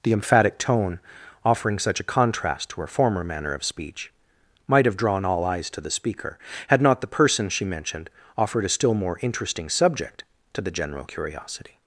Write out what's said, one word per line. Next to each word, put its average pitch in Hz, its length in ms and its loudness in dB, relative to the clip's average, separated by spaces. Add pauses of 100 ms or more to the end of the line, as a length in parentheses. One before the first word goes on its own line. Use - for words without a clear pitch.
The 113 100 2
emphatic 107 440 6
tone, 98 420 0 (460)
offering 110 340 2
such - 200 0
a - 40 -6
contrast 110 680 2
to - 120 -10
her 78 60 -6
former 107 360 2
manner 76 300 -4
of 71 100 -6
speech, - 480 -8 (560)
might 139 180 6
have 104 120 4
drawn 98 280 2
all 90 180 2
eyes 90 280 -2
to - 100 -10
the 78 100 -6
speaker - 460 -6 (320)
had 135 120 0
not 135 200 2
the - 60 -6
person 120 420 2
she - 160 -4
mentioned 80 440 -8 (280)
offered 107 280 0
a 92 40 -2
still 120 240 2
more 92 280 -2
interesting 85 480 -6
subject - 540 0 (300)
to - 80 -4
the 92 100 -4
general 73 340 -6
curiosity. - 760 -10 (120)